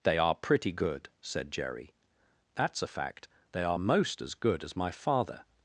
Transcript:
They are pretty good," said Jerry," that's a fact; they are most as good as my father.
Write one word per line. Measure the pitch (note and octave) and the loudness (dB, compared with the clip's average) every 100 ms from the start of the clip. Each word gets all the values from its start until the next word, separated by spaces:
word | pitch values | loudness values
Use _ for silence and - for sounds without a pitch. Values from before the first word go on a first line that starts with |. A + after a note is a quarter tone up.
They | - E2 | 4 4
are | E2 | 4
pretty | D#2+ - D3 G2+ | 2 2 2 2
good," | E2+ F2 C#2+ - _ | -2 -2 -2 -10 _
said | - - C#2 | -8 -6 -6
Jerry," | - C2+ A#1+ - _ _ _ _ _ _ | -6 -6 -8 -12 _ _ _ _ _ _
that's | - C#3+ - | -2 -2 -2
a | |
fact; | - - C#2 - - _ _ | -6 -4 -6 -8 -20 _ _
they | F2+ | -2
are | F2 F2 | 0 2
most | G2 F3+ F3+ - | 2 2 2 -4
as | C#2 | -10
good | - A#2 E2 | 0 0 0
as | D2+ - | -4 -2
my | F2+ | -4
father. | - - C3+ G2+ B1 - _ | -2 0 2 0 -6 -16 _